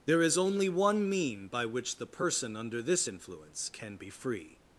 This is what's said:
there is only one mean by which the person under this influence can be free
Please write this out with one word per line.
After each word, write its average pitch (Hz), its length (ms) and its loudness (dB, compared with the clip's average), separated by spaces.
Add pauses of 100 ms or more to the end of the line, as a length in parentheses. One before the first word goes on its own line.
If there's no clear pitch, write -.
there 165 140 6
is 165 160 4
only 196 300 2
one 202 400 4
mean 139 400 -2
by 120 180 -2
which 120 320 -4
the 117 100 -8
person 147 480 -2
under 113 260 -4
this 165 260 2
influence 87 640 -10
can 104 300 -12
be 95 100 -12
free 98 540 -8 (160)